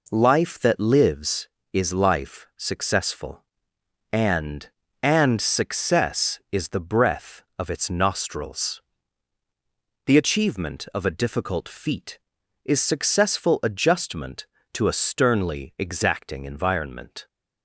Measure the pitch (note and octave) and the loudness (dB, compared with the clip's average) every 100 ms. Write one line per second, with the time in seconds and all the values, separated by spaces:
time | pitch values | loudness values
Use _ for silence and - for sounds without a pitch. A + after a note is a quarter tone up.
0 | - A2 A#2+ D3 E3+ - A#2+ - G#2+ C#3 | -2 4 6 6 2 2 2 2 4 6
1 | A2 C#2+ D2+ - - _ _ F#2+ F2+ F#2 | 6 2 -6 -6 -8 _ _ -2 0 2
2 | F#2+ E2 C2+ - - _ - F#2+ - G2+ | 4 2 -2 -16 -20 _ -8 -6 0 0
3 | - - C2+ - _ _ _ _ _ _ | 0 -8 -12 -12 _ _ _ _ _ _
4 | _ A2 A2 E2+ D2+ D2 - _ _ _ | _ 0 2 2 -2 -10 -12 _ _ _
5 | C#3 D#3+ C#3 A2+ - - G#2+ - - F3 | 2 4 4 2 0 -2 -4 -4 0 0
6 | D#2+ - - - _ G2 E2 G2 E2+ A2 | 0 -2 -4 -6 _ -4 -4 -6 -2 2
7 | A#2+ D#2 - - _ - F2+ E2 - F2 | 2 0 -10 -20 _ -10 -6 -6 -4 0
8 | F#2+ F#2 - D2+ C2+ - - - _ _ | 0 0 -8 -8 -10 -6 -8 -8 _ _
9 | _ _ _ _ _ _ _ _ _ _ | _ _ _ _ _ _ _ _ _ _
10 | - C#3 - G#3 G#3+ G2+ D#2 C#2 - G2+ | 4 4 6 0 0 -2 -6 -8 -8 -2
11 | F2+ E2 A#2 - - F2 - - - C3+ | -2 0 -2 -2 -2 -6 -6 -8 -6 -6
12 | - - _ _ _ _ - C#3+ - D3 | -8 -20 _ _ _ _ -2 0 0 -2
13 | - - G3+ - F3 D3+ A#2 G2 D#3+ F3 | 0 2 2 0 0 0 0 0 0 0
14 | - - C2+ - - _ _ - G#2 - | -2 -8 -8 -12 -18 _ _ -2 0 0
15 | - - B2+ A2+ F2 D2 C2 - E2+ F2 | -6 0 2 2 0 -4 -10 -8 -8 -2
16 | G2 E2 - C#2 C#2 D2 F#2 F#2 D2 B1 | 0 -2 -6 -10 -10 -2 0 0 -4 -10
17 | B1 - - _ _ _ | -16 -20 -20 _ _ _